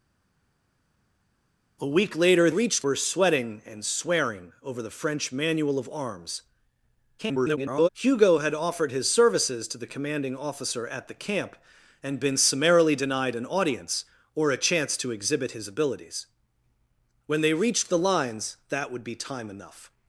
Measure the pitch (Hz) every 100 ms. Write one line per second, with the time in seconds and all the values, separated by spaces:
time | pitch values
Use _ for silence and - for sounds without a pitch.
0 | _ _ _ _ _ _ _ _ _ _
1 | _ _ _ _ _ _ _ _ 139 151
2 | 208 156 175 175 170 165 233 - 139 131
3 | - 165 185 147 117 107 107 107 104 -
4 | 151 170 131 98 87 _ 139 123 110 -
5 | 160 151 - 131 160 160 147 135 107 156
6 | 127 92 85 - _ _ _ _ _ _
7 | _ _ 220 135 127 147 135 139 170 -
8 | 254 254 202 160 151 151 170 160 151 131
9 | 117 - 233 175 - 120 110 117 113 135
10 | 143 151 135 131 147 - 123 123 117 131
11 | - 113 - 196 113 - _ - _ _
12 | 139 139 139 135 - 135 160 175 160 139
13 | 139 135 131 117 123 175 180 107 87 -
14 | - _ _ - 151 127 - 170 139 -
15 | 127 110 101 147 123 117 104 98 147 95
16 | 85 - - _ _ _ _ _ _ _
17 | _ _ - 156 156 156 233 202 - 175
18 | 190 180 127 110 - - _ 139 135 123
19 | 113 110 - 131 110 98 85 - - _